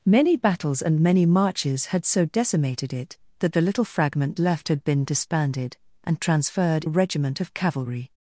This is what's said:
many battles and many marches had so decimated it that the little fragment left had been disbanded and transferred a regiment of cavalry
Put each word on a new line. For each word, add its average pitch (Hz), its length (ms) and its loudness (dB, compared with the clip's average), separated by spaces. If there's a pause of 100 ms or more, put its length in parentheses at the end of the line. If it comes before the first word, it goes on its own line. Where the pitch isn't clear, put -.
many 294 300 4
battles 165 460 -2
and 156 180 2
many 175 280 4
marches 175 600 0
had 185 180 -2
so 180 200 0
decimated 147 680 -2
it 127 260 -10 (200)
that 175 160 -2
the 170 80 4
little 196 240 0
fragment 147 540 0
left 170 280 0
had 147 160 -2
been 143 220 0
disbanded 139 720 -4 (260)
and 160 160 -2
transferred 160 640 0
a - 60 -4
regiment 156 500 0
of 180 140 -6
cavalry 127 580 -4 (180)